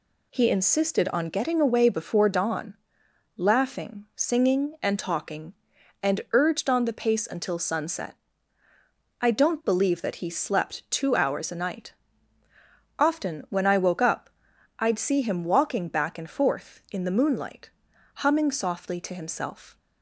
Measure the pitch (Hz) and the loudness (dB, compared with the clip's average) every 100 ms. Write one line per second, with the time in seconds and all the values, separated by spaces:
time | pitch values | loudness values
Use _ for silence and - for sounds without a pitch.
0 | _ _ _ - 240 196 185 302 311 - | _ _ _ 2 2 4 0 0 0 0
1 | 180 170 165 196 254 330 285 240 240 180 | 0 -2 -2 -2 -2 2 2 6 4 2
2 | - 214 208 180 214 202 - - _ _ | 0 2 4 2 0 -4 -6 -16 _ _
3 | _ _ _ - 185 240 262 - 156 208 | _ _ _ -2 2 2 0 -6 -10 -14
4 | 208 - - 240 254 269 285 - 202 202 | -18 -8 -2 2 4 2 -2 -2 -2 -2
5 | - 160 - 156 156 - _ _ _ _ | -2 -4 -4 -12 -12 -18 _ _ _ _
6 | 196 190 - 240 302 302 - 254 233 220 | 0 0 2 4 4 0 0 0 0 -2
7 | 226 220 - 170 - 170 - 160 151 - | 0 0 -2 -8 -6 -4 -2 -4 -4 -6
8 | - - _ _ _ _ _ _ _ _ | -10 -12 _ _ _ _ _ _ _ _
9 | _ _ 240 220 302 311 - 180 190 175 | _ _ 0 4 2 2 0 2 2 0
10 | - - 170 170 - 196 - - _ - | -4 -6 -8 -6 -2 -2 -2 -10 _ -2
11 | 277 196 139 147 - 170 180 - - _ | 0 2 0 -2 -6 -6 -6 -8 -16 _
12 | _ _ _ _ _ _ _ _ _ - | _ _ _ _ _ _ _ _ _ 0
13 | 311 320 185 156 - 190 196 196 180 175 | 0 2 -6 -6 -4 0 2 4 2 2
14 | 240 - _ _ _ _ _ - 226 220 | 2 0 _ _ _ _ _ -2 0 0
15 | - 285 226 180 170 208 302 202 175 156 | 0 0 2 -2 2 2 2 -2 -2 -2
16 | 156 - 165 - 277 170 - - _ 196 | -2 -6 -12 0 0 0 -8 -20 _ -4
17 | 180 190 302 214 127 - - _ _ _ | -2 0 0 0 -6 -12 -20 _ _ _
18 | _ - 277 294 302 262 185 175 - 175 | _ -2 0 2 0 0 -4 -4 -6 -8
19 | - 180 175 - 139 - - _ _ _ | -8 -10 -10 -6 -8 -8 -20 _ _ _